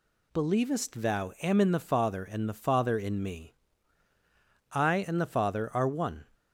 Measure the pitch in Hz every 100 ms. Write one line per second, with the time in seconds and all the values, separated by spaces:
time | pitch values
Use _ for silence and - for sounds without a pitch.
0 | _ _ _ 165 151 208 247 269 - 120
1 | 113 104 92 - 165 202 196 170 - 127
2 | 113 95 95 107 107 104 - 131 123 113
3 | 101 101 98 82 80 _ _ _ _ _
4 | _ _ _ _ _ _ _ 139 151 180
5 | 180 170 143 131 101 107 110 127 131 147
6 | 151 78 - _ _